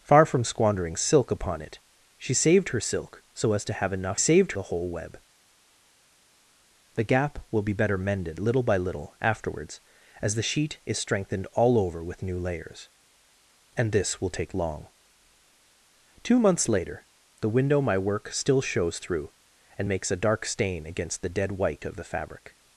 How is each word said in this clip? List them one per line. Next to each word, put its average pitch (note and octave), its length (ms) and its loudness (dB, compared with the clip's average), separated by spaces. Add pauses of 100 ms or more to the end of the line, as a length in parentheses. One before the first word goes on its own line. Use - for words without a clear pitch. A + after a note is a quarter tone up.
Far D3+ 240 8
from C3 180 0
squandering G2+ 540 0
silk - 340 4
upon F2 300 -4
it, - 180 -16 (380)
she - 160 -6
saved F3 360 4
her A#2+ 100 -2
silk - 440 -6 (100)
so A2 200 0
as G#2 120 0
to - 80 -4
have G2 200 -2
enough F#2+ 240 -4
saved F#3 360 4
the G2 100 -4
whole F2+ 260 -4
web. D#2+ 300 -10 (1800)
The A2+ 80 0
gap C3 360 0 (120)
will A2 100 2
be G#2 120 -2
better G2+ 240 0
mended, F#2 420 -4
little A#2+ 240 0
by A2+ 140 2
little, E2+ 440 -4
afterwards, E2 600 -4 (400)
as G#2+ 140 0
the A2+ 80 -2
sheet - 420 -2
is A2+ 120 -4
strengthened G2 560 -4
all A#2+ 240 4
over E2+ 260 0
with F2 200 -8
new F2+ 160 -4
layers. F2+ 500 -8 (880)
And A2 140 0
this G2+ 300 0
will F#2 100 -2
take - 220 -6
long. E2 360 -4 (1300)
Two B3 160 6
months G3 280 4
later, F#2 400 -2 (340)
the A2 80 0
window C#3 320 4
my A2 160 2
work G2+ 320 -2
still C3+ 320 2
shows F2 380 -2
through D#2 320 -6 (460)
and G2+ 120 -2
makes F#2+ 220 -2
a F#2+ 60 0
dark G#2+ 280 0
stain F2+ 420 -4
against E2+ 360 -6
the F#2 80 -4
dead G2 220 -2
white F2+ 340 -2
of D#2 100 -8
the E2+ 80 -10
fabric. - 540 -10 (180)